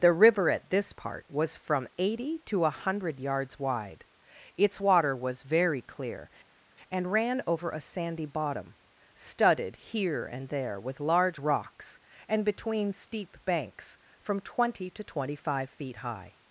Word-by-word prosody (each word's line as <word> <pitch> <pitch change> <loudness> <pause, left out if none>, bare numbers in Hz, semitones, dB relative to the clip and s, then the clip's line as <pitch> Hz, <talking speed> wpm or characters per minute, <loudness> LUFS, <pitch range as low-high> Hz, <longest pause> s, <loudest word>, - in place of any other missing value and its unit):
The 175 -1 +9
river 205 0 +8
at - - -1
this 200 +2 +2
part - - -9
was 155 +2 0
from 140 -5 0
eighty 240 - 0
to 190 -6 +2
a 155 - +4
hundred 180 -4 -2
yards 135 +1 -2
wide; 125 -7 -3 0.5
its 200 +1 +3
water 175 -9 +5
was 125 0 -4
very 160 -1 +3
clear, - - -9 0.6
and 185 0 -2
ran 240 +4 +2
over 170 0 0
a 155 - -5
sandy 165 -1 -4
bottom, 150 -1 -4 0.4
studded - - +3
here 195 -8 -2
and 130 +2 -8
there 130 -9 -3
with 130 +5 -7
large 170 +3 +4
rocks, 145 +1 -2 0.3
and 215 -1 +2
between 210 -1 0
steep 205 -1 -5
banks, 160 - -2 0.2
from 200 -1 -2
twenty 230 -3 -1
to 210 - -10
twenty 145 -5 -4
five 140 -3 -2
feet 130 -5 -9
high. 110 -4 -8
165 Hz, 155 wpm, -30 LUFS, 135-200 Hz, 0.6 s, The